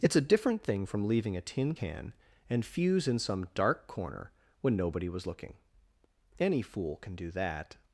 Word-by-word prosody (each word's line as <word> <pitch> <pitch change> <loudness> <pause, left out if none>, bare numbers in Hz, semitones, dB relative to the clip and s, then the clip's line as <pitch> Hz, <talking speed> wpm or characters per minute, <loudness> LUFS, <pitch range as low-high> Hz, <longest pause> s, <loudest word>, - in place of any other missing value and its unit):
It's - - +6
a 160 - +9
different 215 - +4
thing 100 -2 0
from 105 0 -1
leaving 110 -4 +2
a - - -5
tin 135 - -1
can 165 - -7 0.4
and 120 -2 +2
fuse 180 +1 +2
in 120 -2 +3
some 95 -5 -2
dark - - +3
corner - - -8 0.3
when 130 -6 +3
nobody 90 0 -1
was 90 +1 -6
looking. 90 -2 -9 0.8
Any - - +3
fool 75 - -5
can 95 - -12
do 85 -2 -7
that." 85 -4 -4
105 Hz, 180 wpm, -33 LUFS, 90-135 Hz, 0.8 s, a